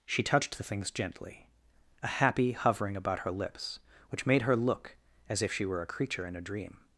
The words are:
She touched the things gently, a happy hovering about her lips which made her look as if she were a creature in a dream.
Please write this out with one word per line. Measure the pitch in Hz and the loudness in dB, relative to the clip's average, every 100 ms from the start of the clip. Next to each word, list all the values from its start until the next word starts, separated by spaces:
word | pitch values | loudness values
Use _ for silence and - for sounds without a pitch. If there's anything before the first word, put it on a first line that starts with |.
She | - - | -2 0
touched | - 143 - - | 4 2 2 -6
the | |
things | - 101 95 | -4 -4 -4
gently, | - 95 - - - - _ _ _ _ _ | -4 -6 -6 -14 -14 -20 _ _ _ _ _
a | - | -6
happy | - 135 - 123 | 4 4 6 2
hovering | 117 120 104 101 98 | 4 2 4 -2 -2
about | 98 92 | -2 -2
her | 95 | -2
lips | 92 95 - - - _ - - | -2 -4 -4 -12 -12 _ -20 -8
which | - 131 | -4 4
made | 131 | 4
her | 117 120 | 4 4
look | 120 - - - _ _ - | 2 0 -6 -20 _ _ -6
as | 107 | -2
if | 104 | 0
she | - | 0
were | 98 92 | -2 -2
a | 85 | -4
creature | - 135 - 90 | -4 -4 -4 -6
in | |
a | 87 | -8
dream. | 87 101 87 - _ | -6 -8 -8 -14 _